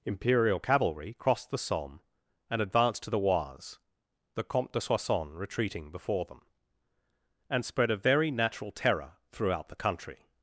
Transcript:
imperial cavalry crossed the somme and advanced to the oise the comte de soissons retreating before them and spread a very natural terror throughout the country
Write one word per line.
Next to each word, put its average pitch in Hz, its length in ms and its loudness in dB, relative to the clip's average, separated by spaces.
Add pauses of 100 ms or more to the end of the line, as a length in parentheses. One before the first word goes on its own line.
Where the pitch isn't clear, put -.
imperial 113 560 2
cavalry 95 600 0
crossed - 320 0
the 135 80 -4
somme 76 400 -4 (500)
and 113 120 -2
advanced 117 440 2
to 113 80 -6
the 107 80 2
oise 82 600 0 (560)
the 110 100 -4
comte - 260 -2
de 113 100 -2
soissons 87 540 0
retreating 92 560 -4
before 90 340 -2
them - 180 -18 (1040)
and 127 160 0
spread 117 260 0
a 107 60 2
very 143 340 2
natural 113 400 -2
terror 78 460 -2 (140)
throughout 90 360 0
the - 80 -16
country - 500 -4 (180)